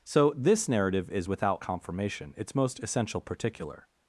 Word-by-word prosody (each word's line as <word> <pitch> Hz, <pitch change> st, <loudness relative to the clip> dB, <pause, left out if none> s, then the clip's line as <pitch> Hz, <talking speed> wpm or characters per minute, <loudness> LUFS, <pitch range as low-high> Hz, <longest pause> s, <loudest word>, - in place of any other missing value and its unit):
So 150 Hz, -1 st, +5 dB
this 205 Hz, -, +4 dB
narrative 95 Hz, -7 st, +1 dB
is 100 Hz, -1 st, -3 dB
without 95 Hz, -2 st, 0 dB
confirmation 90 Hz, -4 st, -5 dB
its -, -, -8 dB
most 130 Hz, -1 st, +1 dB
essential 120 Hz, -4 st, -1 dB
particular. -, -, -7 dB
100 Hz, 145 wpm, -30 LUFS, 95-135 Hz, -, So